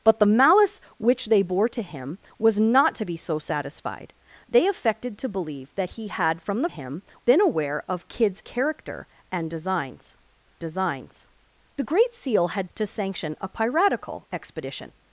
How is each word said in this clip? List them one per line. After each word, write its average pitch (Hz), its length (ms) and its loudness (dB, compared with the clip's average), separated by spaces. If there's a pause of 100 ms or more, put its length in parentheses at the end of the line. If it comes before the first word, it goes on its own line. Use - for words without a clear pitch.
But 220 160 6
the 208 60 6
malice 285 540 4 (180)
which 240 300 2
they 214 140 4
bore 185 280 0
to 233 120 -4
him 156 360 -8 (220)
was 214 200 4
not 254 360 4
to 220 100 -4
be 170 100 -4
so 156 240 -2
satisfied. - 720 -6 (360)
They 294 180 6
affected 233 520 -2
to 254 100 -4
believe 151 460 -6
that 185 160 -2
he 220 160 -10
had 165 340 0
from 208 200 -2
the 330 80 -2
him 143 360 -8 (240)
been 269 140 6
aware 156 480 0
of 180 200 -6
Kidd's 202 340 0
character 240 680 -4 (240)
and 165 180 -4
designs 160 680 -4 (420)
designs. 160 680 -6 (500)
The 285 60 -2
Great 403 300 2
Seal 196 360 2
had 185 280 -4
to 180 100 -2
sanction 185 540 -4
a 190 80 -6
piratical 254 840 -2
expedition. - 600 -8 (200)